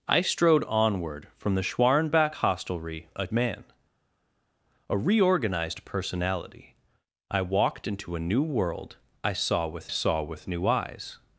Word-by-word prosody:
I - - +5
strode 165 -4 +4
onward 95 -9 0
from 105 - -2
the 95 - +1
Schwarenbach 150 - +3
hostelry 80 - -3
a 100 -2 -2
man, 120 -2 -1 1.2
a - - -1
reorganized 110 - +2
personality. 95 -1 -4 0.6
I 100 - +2
walked 95 +1 0
into 100 -4 -5
a - - -4
new 95 - +1
world, 120 - -3 0.3
I - - +1
saw 85 - +1
with 80 +1 -10
saw 80 -1 0
with 75 +3 -10
new 85 -2 -3
eyes. - - -2
95 Hz, 130 wpm, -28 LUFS, 85-125 Hz, 1.2 s, I